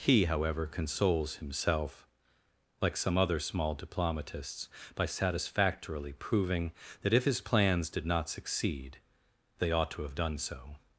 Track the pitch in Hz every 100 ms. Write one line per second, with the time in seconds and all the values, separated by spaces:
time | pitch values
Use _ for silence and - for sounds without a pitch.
0 | - 123 82 78 78 80 78 - 78 -
1 | 98 82 78 - 73 67 - 78 73 -
2 | _ _ _ _ _ _ _ _ 95 -
3 | 95 90 92 80 - 92 78 76 - -
4 | 85 78 71 78 69 - - - - -
5 | 92 - 92 85 - - 95 - - 76
6 | 71 69 - 107 92 90 82 - - -
7 | 101 117 139 117 - 110 98 90 82 82
8 | 78 85 80 - - - 101 71 65 -
9 | _ _ _ _ _ _ 85 82 80 -
10 | 73 69 80 73 - 67 69 73 _